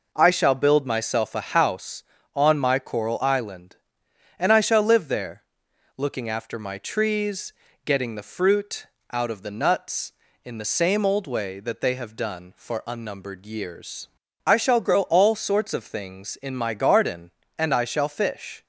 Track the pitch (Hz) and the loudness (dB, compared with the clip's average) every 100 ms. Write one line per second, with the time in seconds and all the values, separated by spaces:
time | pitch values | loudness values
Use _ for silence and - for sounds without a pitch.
0 | _ - 165 180 151 131 143 147 131 113 | _ 4 4 6 2 4 4 4 2 -4
1 | 113 120 110 110 - 170 135 95 - - | 0 -2 -2 -4 0 2 2 0 -10 -16
2 | _ _ _ 143 147 151 131 131 - 120 | _ _ _ 2 2 4 2 0 -2 -4
3 | 110 117 135 135 110 92 87 - _ _ | -2 0 0 0 -2 -12 -18 -20 _ _
4 | _ _ _ _ 185 220 208 220 214 226 | _ _ _ _ 4 4 4 2 6 2
5 | 147 117 92 98 _ _ _ _ _ - | 2 -4 -4 -10 _ _ _ _ _ -6
6 | 139 135 117 110 - 113 104 98 - - | -4 -4 -4 -6 -6 -8 -6 -8 -4 -2
7 | 214 214 208 190 - _ _ _ - 139 | 0 0 -2 -6 -12 _ _ _ -2 0
8 | 123 107 - - 185 202 202 - - _ | 0 -6 -12 0 2 2 -2 -14 -14 _
9 | _ 120 120 104 101 104 151 180 - - | _ -4 -4 -4 -8 0 0 0 -2 -10
10 | - _ _ _ 123 113 107 - 170 208 | -10 _ _ _ -12 -8 -6 0 0 2
11 | 202 202 170 117 101 95 110 113 131 127 | 2 0 -2 -4 -4 -6 -8 -2 -2 -2
12 | 113 110 110 90 90 _ - 113 - 120 | -8 -4 -6 -6 -14 _ -6 -6 -4 -8
13 | 110 101 98 95 101 110 92 85 - - | -8 -8 -10 -12 -8 -6 -6 -8 -14 -14
14 | - _ _ _ - 226 - 240 185 202 | -16 _ _ _ 2 4 6 2 4 2
15 | - 170 208 220 - 202 208 135 - 107 | 4 4 4 2 0 -2 0 -6 -6 -8
16 | 95 95 98 - 139 131 117 107 135 208 | -8 -12 -14 -10 -8 -4 -4 0 4 4
17 | 160 87 85 _ _ - 160 127 120 160 | 2 -6 -14 _ _ -6 0 0 0 -2
18 | 143 - 208 - - - | -2 -2 -4 -4 -14 -16